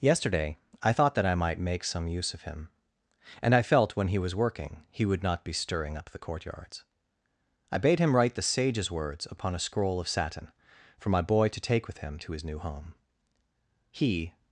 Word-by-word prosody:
Yesterday 90 - +2 0.2
I 110 - +4
thought 145 +3 +4
that 105 - +3
I 90 -1 +3
might 85 -1 -1
make 90 0 -3
some 85 -1 -2
use 90 +1 -2
of - - -15
him, 80 +2 -11 0.7
and 115 +2 +5
I 125 - +8
felt 105 -1 +4
when 100 -2 +1
he 100 +2 0
was 90 -1 -2
working 115 +2 -3
he - - -2
would 100 -2 +1
not 90 -3 -1
be 85 - -8
stirring 80 -2 -3
up 75 - -13
the - - -14
courtyards. - - -10 0.9
I - - +1
bade 170 - +5
him 160 -6 +4
write 120 0 +5
the - - -3
Sage's 115 -8 +1
words 75 -3 -5
upon 95 -2 -5
a - - -6
scroll 95 0 -1
of 90 - -6
satin - - -3 0.5
for - - -4
my 90 -2 +4
boy 110 +4 +4
to 110 - -7
take 115 -2 0
with - - -12
him 75 +1 -9
to 85 - -10
his 80 0 -7
new 75 -1 -8
home. 80 +1 -10 1.0
He 85 0 -1
90 Hz, 205 wpm, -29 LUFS, 85-110 Hz, 1.0 s, I